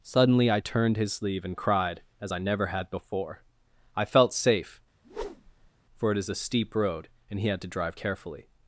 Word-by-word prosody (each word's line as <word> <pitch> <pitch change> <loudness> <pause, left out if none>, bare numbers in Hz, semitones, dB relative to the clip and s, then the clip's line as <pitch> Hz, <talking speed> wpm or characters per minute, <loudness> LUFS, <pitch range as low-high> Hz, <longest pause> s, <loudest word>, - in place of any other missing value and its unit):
Suddenly 125 -1 +5
I 105 -1 +4
turned 115 +1 +1
his 105 -2 -1
sleeve 95 -2 -4
and 90 -2 -7
cried 90 -5 +1 0.2
as 100 -2 -6
I 90 - -2
never 100 +1 -1
had 95 0 -5
before. 95 - -7 0.5
I - - 0
felt - - +6
safe, - - +1 1.1
for 110 - 0
it 105 - +1
is 95 - -4
a - - -3
steep 115 -4 -2
road, 95 -7 -1 0.2
and 100 -2 -7
he 110 +1 0
had 95 -3 -2
to - - -9
drive 90 - -4
carefully. - - -7
100 Hz, 185 wpm, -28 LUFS, 95-110 Hz, 1.1 s, felt